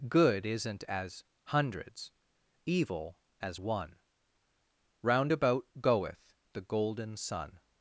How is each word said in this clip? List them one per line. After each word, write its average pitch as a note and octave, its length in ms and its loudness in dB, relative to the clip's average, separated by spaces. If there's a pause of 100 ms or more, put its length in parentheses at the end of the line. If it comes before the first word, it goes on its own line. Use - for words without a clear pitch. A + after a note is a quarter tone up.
Good A#2 380 4
isn't A2 420 -4
as F#2+ 360 -6 (200)
hundreds, - 680 -2 (520)
evil F#2 540 -2 (220)
as F#2 200 -6
one; F#2+ 380 -4 (1040)
Round C3 300 2
about C3+ 340 2 (160)
goeth A2+ 540 2 (180)
the G2+ 80 -8
golden A2 560 -2
sun. E2 440 -8 (200)